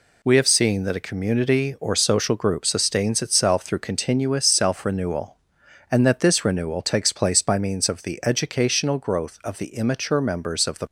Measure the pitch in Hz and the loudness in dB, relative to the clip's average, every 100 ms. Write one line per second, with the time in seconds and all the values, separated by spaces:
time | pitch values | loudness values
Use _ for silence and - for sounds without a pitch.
0 | _ _ 127 131 131 - 117 98 95 92 | _ _ 4 4 6 2 2 2 -2 -4
1 | - 95 98 120 123 131 135 135 - 95 | -6 -4 0 0 2 2 0 -6 -4 0
2 | - 104 - 113 104 80 - - - 101 | 2 2 2 0 0 0 -2 -2 -2 0
3 | 104 113 113 - 101 92 - 95 - 95 | 0 -2 0 2 2 0 0 -6 -4 -4
4 | - 127 135 139 - - 95 92 101 95 | 0 0 0 0 2 2 2 0 -2 -2
5 | 90 76 - _ _ _ _ - _ 123 | -2 -4 -6 _ _ _ _ -20 _ 4
6 | 127 127 175 170 107 92 82 87 - 110 | 4 4 2 2 0 0 -2 -4 -2 -2
7 | - - 92 90 - 98 98 95 - 85 | -2 0 2 2 2 0 0 -2 -4 -4
8 | - - 117 123 151 - 123 - 143 143 | -8 -4 -2 -2 -2 0 0 0 -2 -4
9 | 123 90 80 - 107 98 98 98 113 135 | -2 -2 -4 -10 -12 -10 -10 -4 -2 -2
10 | - 147 131 87 85 80 - 78 82 | -2 0 0 -2 -4 -4 -4 -4 -8